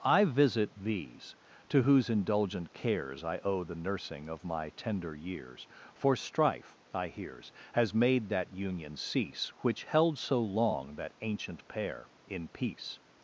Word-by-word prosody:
I 205 - +7
visit 130 - +4
these, 95 - -5 0.3
to 140 -3 +6
whose 135 -1 +6
indulgent 105 -5 +1
cares 70 +2 -2
I 80 0 -2
owe 95 -2 0
the 85 0 -8
nursing 85 -4 -5
of 80 0 -8
my 80 -3 -3
tender 95 -8 -4
years: 75 -6 -9 0.3
For 135 -1 +4
strife, - - +1 0.2
I - - -1
hears, 60 -2 -10 0.2
has 115 -3 +3
made 120 -1 +4
that 95 +1 -1
union 90 -6 -5
cease - - -1
Which - - 0
held 155 -1 +4
so 125 0 +2
long 100 - 0
that - - -7
ancient 110 -1 -5
pair - - -5 0.2
in 85 -4 -6
peace. - - -5
100 Hz, 150 wpm, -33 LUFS, 80-115 Hz, 0.3 s, I